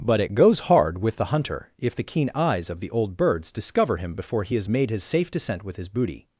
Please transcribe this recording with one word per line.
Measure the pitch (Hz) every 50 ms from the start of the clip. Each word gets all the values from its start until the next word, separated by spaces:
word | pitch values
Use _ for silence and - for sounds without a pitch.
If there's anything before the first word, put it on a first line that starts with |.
| 127
But | 110 113 107
it | 101 - 101
goes | 117 165 214 220 -
hard | - - 175 - 78 80 85 92
with | 98 113 -
the | - -
hunter | - 143 151 143 - 80 64 - _ _
if | _ 123 120 -
the | - -
keen | - - 165 143 127
eyes | - 143 165 165 113 90 85 -
of | 87 87
the | 98 -
old | 113 117 110 98 90
birds | - 180 170 87 82 82 -
discover | - 117 - - - 226 220 123 101
him | 82 92 87 82
before | - - - - 110 95
he | - 123
has | 110 95 98
made | 110 131 139 110
his | 110 101
safe | - - - 165 180 -
descent | - 175 - - 104 87 101
with | 98 90 -
his | 90 90
booty. | 101 120 127 90 71 - _ _ _